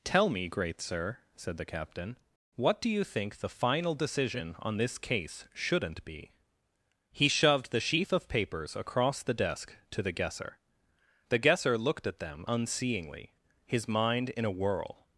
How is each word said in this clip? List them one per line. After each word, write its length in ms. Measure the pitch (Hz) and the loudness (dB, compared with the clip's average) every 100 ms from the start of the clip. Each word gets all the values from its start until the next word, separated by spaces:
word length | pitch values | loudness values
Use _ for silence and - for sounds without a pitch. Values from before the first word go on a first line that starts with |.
"Tell 260 | - 180 208 | 4 4 4
me, 180 | 98 90 | 2 -2
great 340 | 101 87 - | -2 -2 -4
sir," 380 | - 87 87 127 _ | -4 -2 -4 -6 _
said 220 | - - 80 | -10 -8 -6
the 80 | |
captain, 520 | - 82 78 - 90 123 _ _ _ | -6 -6 -6 -6 -8 -10 _ _ _
"what 260 | - 135 214 | 0 0 2
do 80 | 240 | 0
you 140 | 208 | 0
think 340 | 190 - 101 - | 0 -2 -4 -4
the 120 | 185 | -8
final 460 | - 123 147 175 | 0 0 2 0
decision 600 | 151 151 - 131 127 82 - | -2 -2 0 -2 -2 -8 -8
on 180 | 110 107 | -4 0
this 200 | 120 - | 0 -2
case 500 | - 117 80 - - | -2 -2 -2 -12 -16
shouldn't 500 | - - 180 85 78 | -8 0 0 0 -6
be?" 260 | - 76 - _ _ _ _ _ _ _ _ | -12 -14 -14 _ _ _ _ _ _ _ _
He 160 | - 143 | 2 2
shoved 440 | - 151 143 - | 6 6 6 2
the 80 | 117 | 0
sheaf 320 | - 156 190 | 2 0 2
of 160 | 185 - | 0 2
papers 480 | 120 95 82 76 | -2 0 -4 -6
across 480 | 104 - 127 127 135 | -6 -2 2 2 2
the 100 | - | -2
desk 420 | 117 95 71 - - _ | 0 0 -2 -10 -18 _
to 100 | - | -4
The 100 | 92 | -2
Guesser. 480 | 85 85 - - - _ _ _ _ _ _ _ | -2 -4 -4 -12 -14 _ _ _ _ _ _ _
The 100 | 117 | 4
Guesser 380 | 139 180 135 113 | 6 6 4 2
looked 300 | 120 - 107 | 2 0 -4
at 120 | - | -4
them 260 | 82 73 | -8 -8
unseeingly, 880 | 92 120 117 - 127 110 78 71 - _ _ _ | -2 0 0 -2 -2 -2 -4 -12 -16 _ _ _
his 220 | _ 120 107 | _ -2 2
mind 440 | 110 113 120 127 | 2 2 2 -2
in 140 | - | -2
a 60 | 110 | -2
whirl. 560 | 92 98 92 - - _ | 0 0 0 -4 -12 _